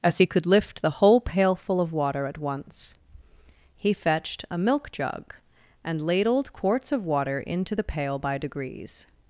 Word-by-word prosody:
As 175 +1 +4
he 185 - +8
could 180 -1 0
lift 200 +3 +3
the 155 - +2
whole 215 +5 +9
pailful 190 -2 +1
of 170 -2 0
water 140 -2 -1
at 140 +3 -8
once 145 -1 -6 0.8
he 205 0 +2
fetched 160 -3 -1
a 175 - -5
milk 255 +10 +1
jug - - -6 0.5
and 165 -2 -4
ladled 210 - +1
quarts 240 +9 -1
of 265 -8 0
water 140 -3 -1
into 185 - -4
the 220 0 -1
pail 140 -2 -4
by 140 0 -3
degrees. 140 -2 -8
175 Hz, 170 wpm, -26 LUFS, 145-200 Hz, 0.8 s, whole